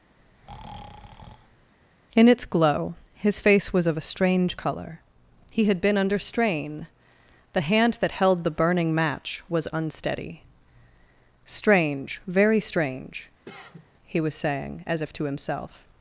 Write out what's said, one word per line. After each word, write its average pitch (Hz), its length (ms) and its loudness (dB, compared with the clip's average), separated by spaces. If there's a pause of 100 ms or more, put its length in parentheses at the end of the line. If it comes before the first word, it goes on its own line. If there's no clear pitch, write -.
(2250)
In 226 140 8
its 240 180 6
glow 165 500 2 (200)
his 202 240 0
face 202 320 4
was 175 160 2
of 156 100 0
a 156 100 -6
strange 185 500 0
colour. 160 420 -6 (500)
He 226 160 0
had 196 140 2
been 202 180 2
under 196 220 0
strain. 156 680 -4 (640)
The 185 80 0
hand 220 400 2
that 170 100 0
held 185 320 2
the 170 80 0
burning 165 420 0
match 160 540 -4
was 165 240 -2
unsteady. 156 680 -6 (1040)
"Strange, 151 840 0
very 202 320 2
strange," 139 720 -4 (760)
he 165 160 -2
was 156 120 -2
saying, 143 520 -4
as 165 160 -4
if 147 100 -8
to 151 140 -6
himself. 143 560 -8 (180)